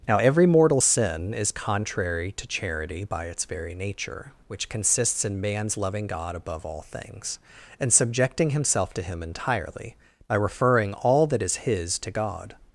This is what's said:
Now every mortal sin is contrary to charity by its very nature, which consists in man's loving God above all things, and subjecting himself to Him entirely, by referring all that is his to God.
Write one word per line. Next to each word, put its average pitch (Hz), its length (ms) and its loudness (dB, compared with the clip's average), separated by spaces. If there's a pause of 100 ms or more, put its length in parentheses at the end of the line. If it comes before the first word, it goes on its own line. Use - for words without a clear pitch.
Now 104 120 4
every 143 280 6
mortal 160 360 6
sin 95 540 2
is 107 180 -2
contrary 95 800 -2
to - 140 -12
charity 82 560 -6
by 85 240 -6
its 85 200 -6
very 85 280 -8
nature, 98 600 -8 (140)
which - 220 -8
consists - 540 0
in 98 180 -2
man's 107 360 -2
loving 101 280 -2
God 87 300 -6
above 82 300 -8
all 78 160 -8
things, - 580 -12 (400)
and 135 120 0
subjecting 127 600 2
himself 135 420 0
to 110 80 -4
Him 85 220 -8
entirely, 104 720 -4 (320)
by 117 80 0
referring 104 580 4
all 143 340 4
that 123 140 0
is 92 160 -2
his 90 420 0
to 98 120 -8
God. 95 440 -6 (180)